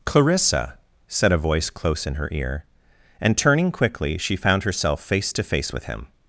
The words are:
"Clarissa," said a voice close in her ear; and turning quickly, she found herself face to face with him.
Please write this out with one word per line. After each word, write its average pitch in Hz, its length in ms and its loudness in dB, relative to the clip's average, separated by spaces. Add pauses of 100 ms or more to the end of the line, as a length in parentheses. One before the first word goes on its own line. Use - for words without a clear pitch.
"Clarissa," 143 680 2 (320)
said 101 240 2
a 85 60 4
voice 78 320 0
close - 360 -4
in 71 100 -4
her 73 160 -6
ear; 69 320 -4 (560)
and 110 160 2
turning 156 360 2
quickly, 85 460 -2
she - 180 -4
found 95 280 2
herself 82 380 -2
face 98 300 -2
to 104 120 -4
face - 280 -2
with 60 120 -6
him. 53 240 -10 (200)